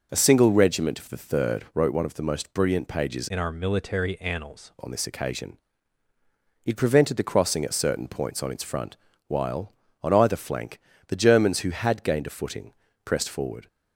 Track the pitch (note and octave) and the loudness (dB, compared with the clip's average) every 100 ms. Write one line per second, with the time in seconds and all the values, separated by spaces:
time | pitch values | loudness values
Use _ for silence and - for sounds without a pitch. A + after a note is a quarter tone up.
0 | _ - - C3+ A#2+ G#2 F#2+ - D#2+ - | _ 0 4 6 6 6 4 2 -4 -4
1 | - - - D2+ A#1+ A1+ - - D#2+ D2 | -12 -16 -4 -2 0 -4 -6 -2 0 0
2 | D#2+ - D#2 D2 - - F#2+ F#2 - E2 | -6 -6 -6 -6 -6 -2 0 0 -2 -4
3 | C#2+ B1 B1 F#2+ E2+ D#2+ F#2+ G2 - F#2+ | -4 -4 -6 -4 -6 -4 -4 -4 -4 -4
4 | F2+ F2+ F2+ F2 D2 - - - B1 B1 | -4 -6 -6 -8 -10 -18 -20 -16 -12 -8
5 | - - C2 B1 G1+ G1+ _ _ _ _ | -8 -6 -6 -6 -10 -16 _ _ _ _
6 | _ _ _ _ _ _ - A2+ B2+ C#3 | _ _ _ _ _ _ -6 -2 4 6
7 | C#3+ A#2+ - G2+ F2+ D#2+ D2 - - - | 6 0 2 2 2 -2 -2 -2 -2 -2
8 | B1 - C2 - C2+ A#1 - C#2+ G#1+ - | -6 -6 -6 -4 -8 -8 -6 -6 -8 -14
9 | _ _ _ C#2+ B1+ C2+ G2+ _ _ _ | _ _ _ -4 -2 -4 -8 _ _ _
10 | D#2+ G2+ A2+ F#2 - C2 A1+ - _ _ | 4 6 6 2 -4 -8 -8 -16 _ _
11 | _ F#2 A2+ A2+ G#2 F2 F#2+ E2+ A#2 A2 | _ 4 6 8 6 2 -4 -2 -2 0
12 | - D#2 C#2+ - C#2+ - - _ _ _ | -2 -2 -4 -8 -8 -8 -14 _ _ _
13 | - D#2 - - C2 A1 - _ _ | -4 -4 -4 -6 -8 -8 -18 _ _